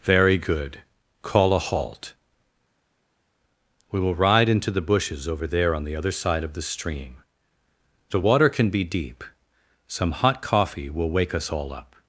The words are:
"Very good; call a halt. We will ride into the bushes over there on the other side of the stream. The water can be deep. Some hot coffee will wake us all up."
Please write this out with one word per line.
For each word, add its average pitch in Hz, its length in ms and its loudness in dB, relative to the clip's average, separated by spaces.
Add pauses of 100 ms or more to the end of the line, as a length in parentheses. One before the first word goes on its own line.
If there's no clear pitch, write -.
"Very 95 340 4
good; 78 440 -4 (400)
call 95 320 2
a 92 60 2
halt. 69 540 -6 (1800)
We 98 100 0
will 92 140 0
ride 101 340 4
into 110 220 2
the 95 100 0
bushes 82 480 -2
over 80 180 -4
there 85 280 0
on 76 100 -4
the 73 100 -6
other 82 180 -4
side 82 320 -2
of 76 100 -10
the 85 80 -8
stream. 69 540 -8 (920)
The 98 100 0
water 127 300 4
can 113 220 2
be 95 140 0
deep. 80 400 -6 (640)
Some 87 240 -2
hot 131 300 0
coffee 95 460 0
will 80 220 -4
wake 90 240 0
us 82 160 -4
all 71 220 -6
up." - 240 -18 (120)